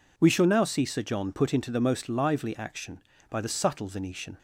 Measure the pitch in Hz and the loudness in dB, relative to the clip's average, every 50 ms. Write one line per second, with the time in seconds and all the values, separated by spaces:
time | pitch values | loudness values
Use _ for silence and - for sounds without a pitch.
0 | _ _ _ _ 165 165 - - 180 175 202 226 202 - - - 131 - - 131 | _ _ _ _ 6 6 6 6 4 6 6 4 2 2 0 -2 -2 -2 -2 -6
1 | 110 - 117 101 98 95 - - 139 123 - 131 - - 120 120 120 127 127 - | -4 -2 -2 -2 -2 -4 0 0 0 2 2 0 0 0 0 2 2 2 0 0
2 | - - 117 123 139 156 156 135 - 113 - - 107 - _ - - - 87 - | -4 -4 -2 0 0 0 0 -2 -2 -6 -6 -8 -10 -10 _ -12 -12 -12 -14 -16
3 | _ _ _ _ _ _ - 110 104 113 - - - 175 143 - 107 95 95 101 | _ _ _ _ _ _ -6 -4 -4 -4 -4 0 0 -2 -2 -2 -10 -8 -6 -6
4 | 95 92 90 - - - 95 - | -6 -6 -8 -10 -12 -12 -12 -16